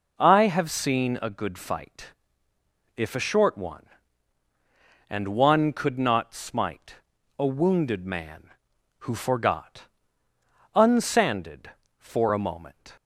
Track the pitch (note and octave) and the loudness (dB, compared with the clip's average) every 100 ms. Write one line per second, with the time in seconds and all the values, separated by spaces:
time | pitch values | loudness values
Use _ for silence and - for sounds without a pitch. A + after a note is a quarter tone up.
0 | _ _ D3 G3 A3 E3+ D#3+ - C#3+ C3 | _ _ 6 6 4 0 -4 -4 -2 0
1 | B2+ B2 A2+ G#2 G2+ F2+ - E2 C#2 - | -2 -4 -6 -6 -8 -8 -8 -8 -8 -20
2 | - _ _ _ _ _ _ _ _ - | -20 _ _ _ _ _ _ _ _ -8
3 | A2+ B2+ - G#3 G3+ - F2+ D2+ _ _ | -6 -4 -2 2 2 0 -12 -12 _ _
4 | _ _ _ _ _ _ _ _ _ _ | _ _ _ _ _ _ _ _ _ _
5 | _ G#2 G2 G#2+ C#3 D#3 D3+ - D3 B2+ | _ -6 -4 2 4 4 2 -2 -4 0
6 | B2+ A#2 - - - A#2+ F#2 D2 - - | 2 2 0 -16 -8 -4 -4 -8 -20 -20
7 | _ _ _ - C#3 C3+ F3+ F#3 C#3 G2+ | _ _ _ -4 -4 0 2 2 0 -4
8 | F#2 F2 D#2+ D#2+ - _ _ _ _ _ | -4 -8 -8 -18 -20 _ _ _ _ _
9 | - A2+ - B2+ A2 D#2+ - - - _ | -8 -6 -2 0 0 -2 -8 -20 -20 _
10 | _ _ _ _ _ _ _ G3+ A3+ A#3+ | _ _ _ _ _ _ _ 4 6 4
11 | - A#3 F3+ G2+ E2 C#2 - - _ _ | 2 2 2 -2 -8 -16 -20 -20 _ _
12 | - A#2+ A2+ G#2 G2 E2 D#2+ _ - - | -6 0 2 0 -2 -6 -16 _ -20 -20